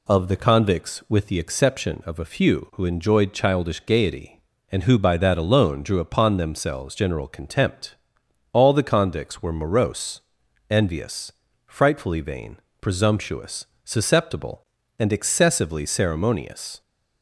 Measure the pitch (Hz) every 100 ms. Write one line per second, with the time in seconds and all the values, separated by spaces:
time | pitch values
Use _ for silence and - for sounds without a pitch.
0 | - 98 92 95 - 113 104 82 - -
1 | _ 104 - 90 80 - 135 - - 78
2 | - 82 80 - 190 80 - - 90 87
3 | 87 107 98 - 101 92 85 80 - 110
4 | 95 69 76 _ _ _ _ 95 90 123
5 | 95 85 95 82 80 135 95 69 73 92
6 | 80 - 110 95 80 76 85 67 67 -
7 | 98 80 67 - 69 - 123 - - _
8 | _ _ _ _ _ 117 135 143 - 110
9 | 95 80 - - 87 80 78 110 90 -
10 | - - _ _ _ _ _ 107 101 80
11 | - - - _ _ _ _ - 143 147
12 | - 82 73 65 55 - _ _ 107 92
13 | 107 104 - 67 - - - _ - 113
14 | - 165 - 78 67 - _ _ _ -
15 | 110 101 - - 170 - 82 78 73 -
16 | 92 80 107 98 50 - - - _ _
17 | _ _